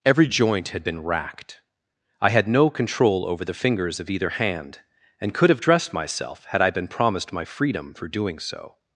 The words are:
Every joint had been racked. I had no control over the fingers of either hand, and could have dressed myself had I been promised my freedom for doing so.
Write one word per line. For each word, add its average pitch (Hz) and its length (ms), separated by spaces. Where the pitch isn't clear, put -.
Every 139 240
joint 110 420
had 87 140
been 82 220
racked. - 560
I 101 80
had 107 180
no 139 220
control 107 560
over 87 180
the 90 100
fingers 95 460
of 87 100
either 95 200
hand, 85 500
and 104 140
could 170 160
have 135 120
dressed 170 320
myself - 540
had 98 160
I 95 80
been 90 180
promised 101 460
my 85 120
freedom 85 480
for 87 140
doing 98 320
so. - 380